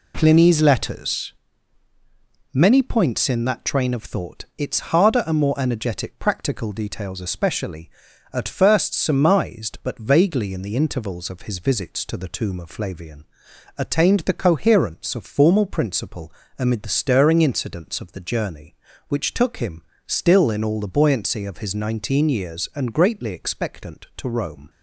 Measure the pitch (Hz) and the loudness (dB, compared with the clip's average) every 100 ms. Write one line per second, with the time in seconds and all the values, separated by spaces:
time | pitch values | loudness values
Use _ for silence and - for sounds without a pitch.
0 | _ - 156 160 170 156 151 127 - - | _ 2 6 8 6 6 4 4 0 -8
1 | - - - _ _ _ _ _ _ _ | -8 -8 -10 _ _ _ _ _ _ _
2 | _ _ _ _ _ 127 180 262 254 233 | _ _ _ _ _ 2 6 6 4 0
3 | 156 110 - 120 120 123 - 139 127 120 | 0 0 -2 0 -2 -4 -2 -2 -2 -4
4 | - 107 87 - - - 147 - - 165 | -4 -6 -6 -12 -20 -8 -6 -6 0 4
5 | 208 233 175 156 143 139 127 117 120 107 | 4 2 0 0 0 0 -2 -2 -4 -4
6 | - _ - - - 127 107 104 104 - | -8 _ -4 -2 -6 -4 -6 -6 -8 -6
7 | 101 95 90 - 196 - 107 80 82 _ | -8 -8 -8 -2 -2 -2 -8 -10 -16 _
8 | _ _ _ 131 - - 196 214 - - | _ _ _ -6 -6 4 4 4 0 -4
9 | - 139 151 196 87 76 110 - 127 - | 0 2 4 2 0 -8 -12 -8 -8 -8
10 | 107 143 196 139 101 92 98 113 156 - | 2 4 4 0 -4 -4 -4 0 0 -2
11 | 104 90 - 92 - 92 135 117 87 - | -4 -6 -8 -10 -8 -4 -2 -2 -4 -8
12 | - 92 90 - 104 90 82 - 101 82 | -8 -8 -8 -4 -4 -4 -10 -8 -6 -6
13 | 80 73 - _ _ - - - 135 - | -12 -16 -20 _ _ -20 -18 -8 -4 2
14 | 175 196 - - 180 160 220 208 104 80 | 4 4 0 2 2 4 4 4 2 -4
15 | - 117 - - 151 196 202 - 113 - | -8 -8 -6 4 6 6 2 -2 -2 -4
16 | 113 87 80 - _ - 127 117 104 - | -8 -10 -12 -16 _ -2 0 0 -2 -4
17 | - 127 151 165 156 110 101 87 78 - | 2 4 6 4 2 0 -6 -10 -10 -12
18 | 90 - 87 117 104 76 76 _ _ - | -12 -14 -4 -2 -2 -6 -16 _ _ -20
19 | _ 143 - - 247 - 104 80 _ _ | _ -4 -4 0 -2 0 -6 -8 _ _
20 | - - 170 190 135 107 110 107 101 143 | -8 -2 4 6 4 0 -2 -2 -2 2
21 | 151 131 98 113 101 - 101 104 107 113 | 2 2 -2 -6 -8 -8 -6 -4 -4 -4
22 | - 139 156 117 90 82 - 147 123 110 | -2 0 2 0 -4 -8 -8 -6 -4 2
23 | 190 214 117 87 - - 175 - 92 - | 2 0 -8 -6 -10 -8 -8 -8 -14 -14
24 | - - 127 117 90 76 71 _ | -16 -10 -4 -4 -4 -8 -20 _